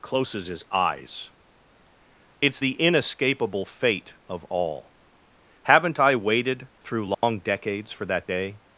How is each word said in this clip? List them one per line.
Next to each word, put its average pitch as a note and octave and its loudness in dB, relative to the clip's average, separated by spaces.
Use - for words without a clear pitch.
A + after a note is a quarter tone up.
{Closes A#2+ -4
his F2 -8
eyes.) D#2 0
It's C#3+ 2
the C3 -2
inescapable C3 0
fate - -2
of E2+ -8
all. E2 -4
Haven't D#3+ 4
I C3+ 6
waited A#2+ 0
through G#2+ -4
long A2 0
decades G2+ -4
for - -10
that F2+ -2
day? F#2+ -4